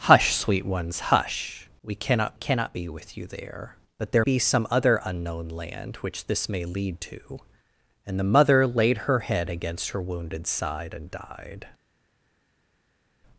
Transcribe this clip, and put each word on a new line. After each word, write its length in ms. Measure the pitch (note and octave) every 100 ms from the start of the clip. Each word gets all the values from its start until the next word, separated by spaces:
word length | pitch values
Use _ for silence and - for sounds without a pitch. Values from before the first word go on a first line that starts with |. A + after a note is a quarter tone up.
"Hush, 280 | - D3 -
sweet 320 | - - G2
ones, 340 | F#2+ F#2 E2+ -
hush! 680 | - - - - - - - -
We 100 | A2
cannot 420 | G#2 - A#2 G#2+
cannot 400 | - - B2 A2+
be 160 | A2+ E2+
with 280 | D#2 - -
you 100 | F#2+
there. 500 | - - - - - _ _
But 140 | G#2+
there 120 | A#2+
be 180 | A2+ C3
some 300 | - B2 A2
other 300 | B2 C3 A2+ -
Unknown 420 | F2+ E2+ E2 E2
Land 480 | E2 E2 G2 G#2+ -
which 240 | F#2+ - -
this 240 | G#2+ -
may 160 | G2 F2
lead 340 | F#2+ G2 E2+
to;" 400 | - - - C2+ _ _ _ _ _ _ -
and 140 | G2
the 40 |
Mother 420 | G2 B2+ C#3+ C3+ C3
laid 320 | A#2+ A2+ A#2+
her 220 | - B2+
head 280 | - F#2 F2
against 440 | F2 F2 E2+ -
her 100 | G2+
wounded 440 | F2+ F2 E2 D#2+ E2
side 460 | - D#2+ D2+ E2
and 180 | D#2+ D#2+
died. 580 | - - - - G2+ - - _ _ _ _ _ _ _ _ _ _ _ _ _ _ _